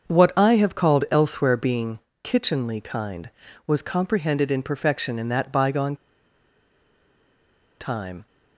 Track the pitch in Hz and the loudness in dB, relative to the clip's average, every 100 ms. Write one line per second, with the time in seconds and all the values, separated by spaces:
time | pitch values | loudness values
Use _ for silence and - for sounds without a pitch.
0 | - 165 180 - 208 233 202 - 165 143 | 0 4 4 6 4 4 2 2 2 2
1 | - 151 151 - 135 120 127 120 113 110 | 4 2 2 2 2 2 0 -2 -4 -8
2 | _ _ - 247 - 143 120 110 - 117 | _ _ -2 -2 0 -2 -2 -6 -6 -6
3 | 104 87 85 _ - - - 151 - 180 | -6 -8 -12 _ -20 -16 -4 -4 -2 -4
4 | 185 214 156 143 139 135 135 147 156 139 | -2 -2 -2 -2 0 -2 -4 -2 -2 -2
5 | - 117 117 123 131 135 135 143 139 143 | -6 -6 -2 -4 -2 0 0 -2 -4 -8
6 | _ _ _ _ _ _ _ _ _ _ | _ _ _ _ _ _ _ _ _ _
7 | _ _ _ _ _ _ _ _ - 113 | _ _ _ _ _ _ _ _ -8 -6
8 | 95 87 - _ _ | -6 -12 -16 _ _